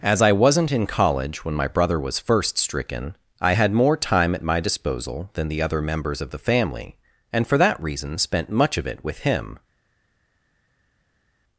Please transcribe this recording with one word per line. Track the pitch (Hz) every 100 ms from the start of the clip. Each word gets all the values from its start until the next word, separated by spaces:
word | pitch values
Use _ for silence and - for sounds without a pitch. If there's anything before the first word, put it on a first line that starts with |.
As | 101 104
I | 107
wasn't | 101 127 151 160
in | 131 104
college | - 92 67 69 78
when | 82
my | 76 69
brother | - 87 82
was | 67 -
first | - 113 - -
stricken, | - 71 - 60 69 - _ _
I | 90
had | 98 107
more | 107 135 156
time | - 92 85
at | 90
my | 80 85
disposal | 85 - - 62 65 65 92
than | - 78
the | 76
other | 78 78
members | 76 78 73 71
of | 69
the | 71
family, | - 123 95 62 - - _ _ _
and | 113 117
for | 147
that | 190 -
reason | 80 71 71 82
spent | - 87 -
much | 107 151 -
of | 64
it | 58
with | 78 -
him. | 143 95 53 - _ _ _ _ _ _ _ _ _ _ _ _ _ _ _ _ _ _ _